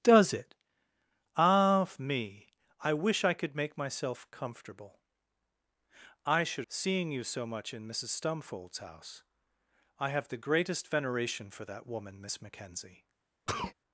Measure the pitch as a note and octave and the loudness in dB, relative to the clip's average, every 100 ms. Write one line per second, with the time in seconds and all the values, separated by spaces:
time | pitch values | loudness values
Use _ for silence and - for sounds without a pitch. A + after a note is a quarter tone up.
0 | - A3+ F#3 G#2+ - - _ _ _ _ | 12 10 10 2 -6 -20 _ _ _ _
1 | _ _ _ - E3+ G3 G3 G3 F#3 - | _ _ _ 4 6 8 6 4 2 -4
2 | C3+ C3+ G#2 G2+ - _ _ _ D3+ D3+ | -4 -2 -4 -10 -20 _ _ _ -2 2
3 | G3+ G3+ F#3+ E3+ D#3+ C#3+ D3+ - C#3 - | 2 2 2 0 -4 -4 -6 -4 -6 -4
4 | C3+ A#2+ - - B2+ A#2 - G2+ G2+ _ | -6 -6 -12 -10 -10 -10 -16 -16 -18 _
5 | _ _ _ _ _ _ _ _ _ - | _ _ _ _ _ _ _ _ _ -20
6 | - _ - D#3+ E3 - A#2+ - F#3+ F#3+ | -20 _ 0 0 0 -6 -8 -4 -2 0
7 | E3+ C3+ A2+ C3+ A#2 A2 - A#2 A2 A2 | -2 -4 -6 -6 -6 -6 -8 -12 -8 -8
8 | A#2 - D#3+ D#3+ - G2+ F2+ - F#2 D#2+ | -8 -4 -4 -4 -8 -12 -10 -14 -14 -16
9 | - - _ _ _ _ _ _ _ _ | -18 -20 _ _ _ _ _ _ _ _
10 | C#3 C#3+ - A#2+ C3+ D#3+ F3+ E3+ - D3+ | -2 -2 -4 -10 0 0 2 -4 -2 -2
11 | C3+ B2 A#2+ - G#2 - G2+ G2+ A#2+ A2+ | 0 -2 -2 -6 -12 -14 -10 -10 -8 -8
12 | G2+ G2 G2+ - G#2+ - G2+ F2 F#2+ F#2 | -8 -14 -12 -12 -12 -14 -12 -12 -14 -20
13 | _ _ _ _ - C6+ B5+ - _ | _ _ _ _ -6 -6 -6 -10 _